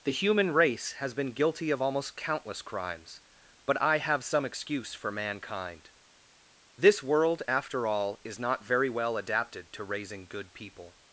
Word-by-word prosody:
The 140 - 0
human 200 +5 +3
race 155 -7 +4
has 135 -2 -5
been 135 -1 -3
guilty 155 +5 0
of 140 -3 +1
almost 135 +1 -1
countless - - -4
crimes; 85 -2 -8 0.5
but - - +3
I 155 0 +4
have 150 -3 +1
some 145 +2 +1
excuse 135 -1 -5
for - - -5
mankind. 100 -5 -6 0.8
This 205 -7 +7
world, 155 +4 +3
after 130 -1 0
all, 105 -1 -1
is 110 0 -10
not 125 +1 -1
very 125 +2 +3
well 115 -1 -1
adapted - - -3
to - - -9
raising 100 -2 -7
good 95 0 -11
people. 95 -4 -16
125 Hz, 160 wpm, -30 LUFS, 100-145 Hz, 0.8 s, This